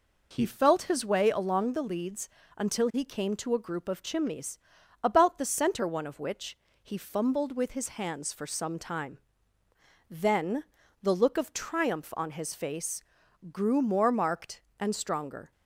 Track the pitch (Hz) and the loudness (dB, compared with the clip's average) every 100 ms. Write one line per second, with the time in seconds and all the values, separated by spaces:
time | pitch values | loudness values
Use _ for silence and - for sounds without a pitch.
0 | _ _ _ - 226 - 269 359 - 311 | _ _ _ -2 -2 4 6 6 2 -2
1 | 208 196 208 - 190 185 226 254 254 175 | 2 4 4 2 0 0 0 -2 -4 -4
2 | 175 202 - _ _ - 208 - 233 247 | -6 -8 -14 _ _ -4 -2 2 0 0
3 | 269 - 196 208 247 233 214 170 180 190 | -4 -4 -2 -2 -2 -2 -2 -6 -4 -6
4 | - 320 285 147 - - _ _ _ _ | -4 -2 -2 -4 -10 -14 _ _ _ _
5 | 240 320 349 - 277 - 311 - 185 160 | 4 6 6 2 -4 0 0 0 -2 -2
6 | 151 147 147 208 - - _ _ - 196 | -6 -6 -6 -6 -10 -16 _ _ -10 -10
7 | - 202 247 277 285 247 247 269 - - | -4 0 2 0 -2 -2 -4 -4 -8 -6
8 | 185 147 151 - 147 - 160 165 - 170 | -6 -4 -8 -8 -8 -4 -4 -4 -6 -6
9 | 139 - _ _ _ _ _ _ _ _ | -6 -12 _ _ _ _ _ _ _ _
10 | _ 160 208 208 165 254 - _ _ _ | _ 0 4 4 2 -4 -6 _ _ _
11 | 196 180 247 - - - - 330 302 160 | 2 6 4 4 -4 -8 -4 0 0 0
12 | - - 160 151 156 - 156 156 - - | -6 -6 -6 -6 -8 -6 -6 -4 -6 -8
13 | _ _ _ _ 175 180 208 269 247 190 | _ _ _ _ -14 -2 2 4 4 4
14 | 226 240 160 170 - - _ _ 202 208 | 4 4 0 0 -6 -18 _ _ -2 -2
15 | - 156 147 123 - _ | -2 -4 -4 -12 -16 _